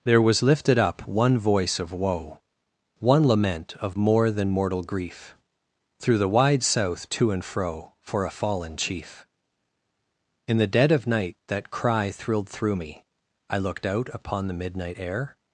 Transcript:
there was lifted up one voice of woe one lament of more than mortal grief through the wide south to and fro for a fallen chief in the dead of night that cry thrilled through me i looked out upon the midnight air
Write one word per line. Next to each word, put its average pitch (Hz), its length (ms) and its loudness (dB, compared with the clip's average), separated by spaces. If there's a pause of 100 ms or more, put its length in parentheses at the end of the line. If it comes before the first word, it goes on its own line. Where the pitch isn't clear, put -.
there 117 180 6
was 110 200 4
lifted 131 380 4
up 92 280 -2
one 117 300 2
voice 101 420 0
of 87 140 -8
woe 90 460 -4 (580)
one 139 300 4
lament 98 520 0
of 95 160 -6
more 110 360 4
than 101 180 -2
mortal 95 320 0
grief 90 540 -8 (640)
through 120 180 4
the 101 140 2
wide 135 320 4
south 92 460 -2
to 120 200 0
and 95 160 -2
fro 85 460 -6 (100)
for 101 240 -4
a 82 60 -6
fallen 87 460 -6
chief - 500 -8 (1200)
in 113 100 2
the 110 80 4
dead 117 260 4
of 147 140 0
night 107 320 -2 (120)
that 101 200 -6
cry 113 400 -2
thrilled 107 400 -4
through 104 280 -2
me 78 280 -10 (420)
i 101 120 -2
looked 95 260 -4
out 104 260 -4
upon 98 360 -6
the 90 80 -6
midnight 90 420 -8
air 95 380 -8 (180)